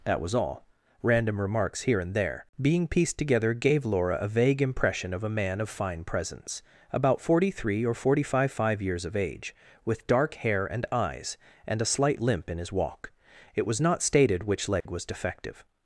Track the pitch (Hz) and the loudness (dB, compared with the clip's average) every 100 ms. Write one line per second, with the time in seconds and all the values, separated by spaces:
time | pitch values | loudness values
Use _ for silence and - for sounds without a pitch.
0 | - 80 87 120 78 - _ _ _ _ | 0 -2 0 -2 -2 -6 _ _ _ _
1 | 117 117 110 101 98 110 95 - - 104 | 2 4 2 -2 0 0 0 0 0 0
2 | 87 104 87 62 - - 135 170 170 180 | 0 -2 -2 -4 -14 -2 0 2 2 2
3 | 170 - 147 120 113 117 135 151 123 95 | 0 -2 2 4 4 2 2 2 2 0
4 | 90 90 104 113 127 135 131 131 104 - | 2 0 0 2 4 4 0 2 0 0
5 | 90 90 107 110 95 95 110 - 98 82 | -6 -4 -4 -2 -2 -2 -4 -4 -4 -4
6 | 82 95 80 60 - - _ - _ 120 | -4 -4 -4 -8 -12 -12 _ -20 _ 0
7 | 135 123 - 165 196 - 113 101 120 117 | 2 2 4 4 4 0 -2 0 0 0
8 | 131 143 143 131 135 - 110 104 95 87 | 2 2 2 0 0 0 0 0 -2 -2
9 | 92 104 90 - - - - - - 110 | -2 -2 -2 -4 -12 -14 -20 -8 -4 -4
10 | - 123 147 - 117 98 95 110 - 120 | 2 2 2 -2 0 0 -2 -4 -2 -2
11 | 92 64 - - - _ - 110 113 - | -2 -4 -10 -12 -18 _ -6 -2 0 2
12 | 139 - 117 95 - 85 87 95 76 - | 2 2 0 0 -4 -8 -4 -2 -2 -6
13 | - _ _ - - - - 110 165 - | -20 _ _ -20 -6 -4 -2 0 0 0
14 | - 147 131 90 104 98 - 95 - 87 | 2 4 4 2 0 -2 0 -2 -2 -8
15 | - - 90 - - - - _ | -8 -6 -6 -6 -12 -14 -20 _